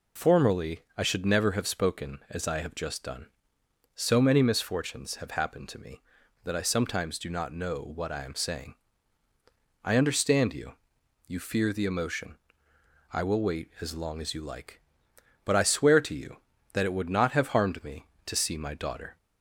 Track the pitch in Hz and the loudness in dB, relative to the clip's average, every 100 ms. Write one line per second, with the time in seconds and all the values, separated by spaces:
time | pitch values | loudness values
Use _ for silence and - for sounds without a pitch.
0 | _ - 156 175 127 90 80 82 _ - | _ 0 6 6 6 4 -2 -6 _ -4
1 | 95 98 98 104 107 95 101 - 95 - | -2 0 4 4 4 0 -4 0 0 0
2 | 73 71 _ - - 78 82 - 80 - | -10 -10 _ -6 -4 -4 -6 -6 -6 -6
3 | - 65 - _ _ _ _ _ _ - | -10 -12 -14 _ _ _ _ _ _ -6
4 | - 117 135 139 127 107 - 90 - 76 | 2 4 6 6 6 2 0 -4 -4 -10
5 | 67 - 80 - 78 71 69 - - - | -10 -10 -6 -4 -4 -6 -14 -14 -16 -18
6 | _ _ _ _ - 85 - 117 120 95 | _ _ _ _ -4 -2 0 0 0 -2
7 | 82 - 87 87 73 80 90 73 69 76 | -4 -6 -6 -4 -6 -4 -4 -4 -6 -8
8 | 82 73 67 - - 76 67 - _ _ | -6 -6 -8 -6 -6 -6 -10 -18 _ _
9 | _ _ _ _ _ _ _ _ - 113 | _ _ _ _ _ _ _ _ 0 2
10 | 147 - - 139 117 73 - - _ _ | 4 0 2 4 2 -2 -12 -16 _ _
11 | _ _ - 90 - 113 110 104 98 90 | _ _ -10 -10 -4 0 0 0 -2 -2
12 | 82 - - - _ _ _ _ _ _ | -4 -6 -10 -18 _ _ _ _ _ _
13 | _ - 90 110 104 82 - - 82 82 | _ -4 0 2 2 -2 -6 -10 -8 -6
14 | 80 78 76 80 73 64 - - _ _ | -6 -6 -6 -6 -8 -10 -14 -20 _ _
15 | _ _ _ _ - 101 101 - 147 156 | _ _ _ _ 2 4 4 4 6 6
16 | 147 73 - - _ _ _ 98 95 92 | 4 -10 -12 -18 _ _ _ 0 0 0
17 | 87 95 123 147 135 117 98 - 73 69 | 0 2 4 2 2 2 2 -2 -10 -14
18 | _ _ - - - 80 73 73 76 62 | _ _ -6 -4 -2 -4 -6 -4 -6 -6
19 | - - _ _ | -12 -18 _ _